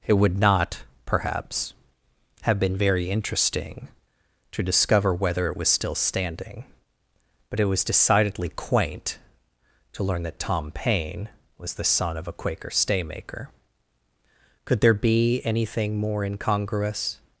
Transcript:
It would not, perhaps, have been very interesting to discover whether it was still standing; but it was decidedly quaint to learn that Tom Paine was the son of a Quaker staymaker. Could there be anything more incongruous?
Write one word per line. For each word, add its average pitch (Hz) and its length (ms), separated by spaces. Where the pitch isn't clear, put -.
It 110 80
would 98 240
not, 95 420
perhaps, - 680
have 107 180
been 95 160
very 95 340
interesting 85 800
to - 120
discover 98 500
whether 90 340
it 82 100
was 85 120
still - 260
standing; - 720
but 104 100
it 107 60
was 95 180
decidedly 104 680
quaint - 680
to - 100
learn 90 200
that 82 160
Tom 78 320
Paine 90 580
was - 180
the - 80
son 85 340
of 85 100
a 85 60
Quaker - 360
staymaker. - 800
Could 117 160
there 117 120
be 117 500
anything 110 540
more 104 280
incongruous? 104 960